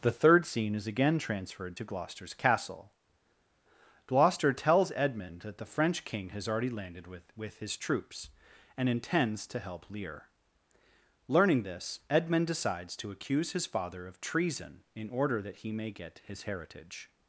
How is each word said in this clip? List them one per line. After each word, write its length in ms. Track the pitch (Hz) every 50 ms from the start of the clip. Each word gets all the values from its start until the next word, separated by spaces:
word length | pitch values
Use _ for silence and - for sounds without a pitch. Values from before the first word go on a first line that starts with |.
The 100 | - 120
third 360 | 113 - - 156 170 175 165
scene 260 | - - 120 110 107 104
is 140 | 107 98
again 320 | 110 104 123 135 147 165 156
transferred 580 | - - 110 98 95 - - - 95 90 87
to 100 | - 117
Gloucester's 500 | 104 104 90 85 - - - 95 85 -
castle. 580 | - - 131 117 107 - - 87 90 101 104 _ _ _ _ _ _ _ _ _ _ _ _ _ _ _ _ _ _ _ _ _ _ _
Gloucester 460 | - 127 131 151 180 175 - - 143
tells 400 | 127 - - 151 165 190 185 147 -
Edmund 480 | - 143 143 120 107 90 90 85 87
that 160 | - 107 98 -
the 80 | 107
French 380 | - - - 156 170 175 - -
King 260 | - - 104 95 92
has 180 | 92 104 90 113
already 220 | 110 113 120 127
landed 380 | 120 104 98 90 85 90 85 90
with 240 | 92 87 - _ _
with 220 | 107 107 104 - -
his 180 | 110 101 -
troops, 540 | - - - 147 110 - _ - - - - - _ _ - - - - _ _ -
and 100 | 127 127
intends 580 | 120 120 - - - 170 131 110 107 104 - -
to 120 | - 120
help 260 | - 98 90 85 - -
Lear. 340 | 101 107 98 82 76 69 - _ _ _ _ _ _ _ _ _ _ _ _ _ _ _ _ _ _ _ _ -
Learning 360 | 131 170 196 196 151 123 101
this, 360 | 95 87 90 - - - - _ _
Edmund 380 | 143 165 165 165 170 165 170
decides 500 | 160 165 - - 107 92 85 90 87 -
to 160 | - - 104
accuse 400 | 95 - - - 135 147 170 -
his 140 | - 180 165
father 400 | - - 104 90 90 95 90 90
of 140 | 92 92 _
treason 600 | - - - 160 180 175 139 - - 76 71 92 _ _ _
in 140 | 113 110 104
order 320 | 123 123 139 147 123 107
that 160 | 98 101 92 -
he 120 | - 110
may 180 | 110 110 110 113
get 320 | 101 - 87 82 _ - _
his 200 | - 101 - -
heritage. 680 | 104 101 87 80 - - - 80 87 - - - _ _ _ _